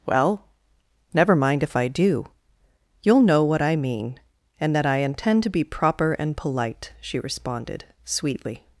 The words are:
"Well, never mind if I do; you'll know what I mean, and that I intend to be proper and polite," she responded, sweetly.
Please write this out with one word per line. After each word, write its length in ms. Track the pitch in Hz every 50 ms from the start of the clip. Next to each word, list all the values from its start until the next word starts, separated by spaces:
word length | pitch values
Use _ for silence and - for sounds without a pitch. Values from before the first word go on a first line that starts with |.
| _
"Well, 420 | - - 131 135 175 208 202 _ _ _ _ _ _ _ _ _ _ _ _ _ _ -
never 220 | 151 175 208 190
mind 280 | 147 135 135 143 143 147
if 120 | - -
I 120 | 127 123
do; 400 | 127 139 - 180 202 160 107 - - _ _ _ _ _ _ _ _ _ _ _ _ _ _ -
you'll 180 | 202 226 269
know 220 | 254 196 151 151 151
what 180 | 151 156 151
I 140 | 147 151 165
mean, 440 | 156 135 127 123 107 107 120 131 - _ _ _ _ _ _ _ _
and 160 | 151 156 151
that 100 | 151 143
I 120 | 143 135
intend 460 | 135 139 139 139 - - 220 220 220 220
to 60 | 220
be 140 | - 170 147
proper 500 | - - - - 156 165 - 160 160 -
and 240 | - 151 156 147
polite," 560 | - - 151 131 127 117 113 - - - - - -
she 180 | - - - 127
responded, 640 | 117 117 - - - 131 123 117 120 - - - - _ _ _ _
sweetly. 580 | - - - - 143 127 - - 120 110 - _ _ _ _